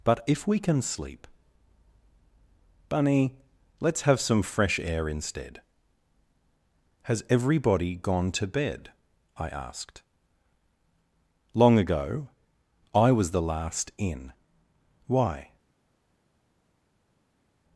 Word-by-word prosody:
But 115 0 +2
if 145 +3 0
we 210 0 +2
can 170 -9 +1
sleep, - - -7 1.6
Bunny, 135 -3 +2 0.4
let's 165 +1 0
have 140 -4 +4
some 110 -4 +2
fresh 100 0 +1
air 80 -3 -4
instead." 75 0 -8 1.4
"Has 115 -3 -2
everybody 120 - +2
gone 90 0 -1
to 105 - -1
bed?" 140 +7 -4 0.4
I - - -6
asked. 65 -2 -11 1.5
"Long 115 0 +8
ago. 100 - -2 0.7
I 115 +5 +7
was 105 -9 +2
the 90 0 0
last 80 0 -4
in. 75 -10 -6 0.7
Why?" 115 - -1
105 Hz, 90 wpm, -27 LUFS, 85-130 Hz, 1.6 s, Long